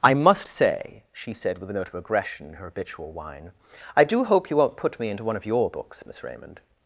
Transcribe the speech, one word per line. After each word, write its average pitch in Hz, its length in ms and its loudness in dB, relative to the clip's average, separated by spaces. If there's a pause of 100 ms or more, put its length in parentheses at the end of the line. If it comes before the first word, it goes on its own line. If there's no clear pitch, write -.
"I 131 120 8
must 170 340 4
say," 98 680 0
she - 220 -12
said 92 260 -4
with 95 120 -10
a - 20 -6
note 98 140 -4
of - 80 -18
aggression 95 520 -2
in 78 80 -14
her 95 120 -12
habitual 82 460 -10
whine, 78 380 -12 (440)
"I 151 100 8
do 233 200 2
hope 214 260 4
you 147 60 2
won't 143 200 2
put - 220 -4
me 113 100 -4
into 101 140 -6
one 113 140 -2
of - 80 -8
your 110 260 0
books, - 340 -12
Miss - 180 -16
Raymond." 62 380 -14 (240)